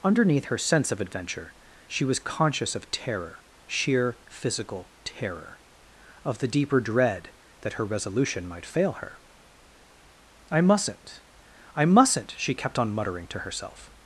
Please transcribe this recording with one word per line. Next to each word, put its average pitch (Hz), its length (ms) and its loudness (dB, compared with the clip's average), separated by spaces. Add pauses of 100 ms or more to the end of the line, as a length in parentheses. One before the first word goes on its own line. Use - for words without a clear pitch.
Underneath 190 420 4
her 120 120 -2
sense - 340 2
of 110 80 -4
adventure 87 540 -8 (340)
she - 160 -4
was 131 140 2
conscious - 560 0
of - 160 -8
terror 92 540 -8 (240)
sheer 123 500 0 (120)
physical 107 600 -6 (160)
terror 87 540 -8 (680)
of 131 140 -4
the 135 80 -2
deeper 135 340 2
dread 113 480 0 (320)
that 110 120 -6
her 113 120 -2
resolution 101 640 -2
might 87 180 -12
fail 180 280 -2
her. - 280 -14 (1300)
"I 160 120 4
mustn't - 600 2 (540)
I 151 100 4
mustn't," 185 500 6
she - 200 -4
kept - 240 -2
on 117 100 0
muttering 98 380 -4
to - 140 -8
herself. - 520 -12 (120)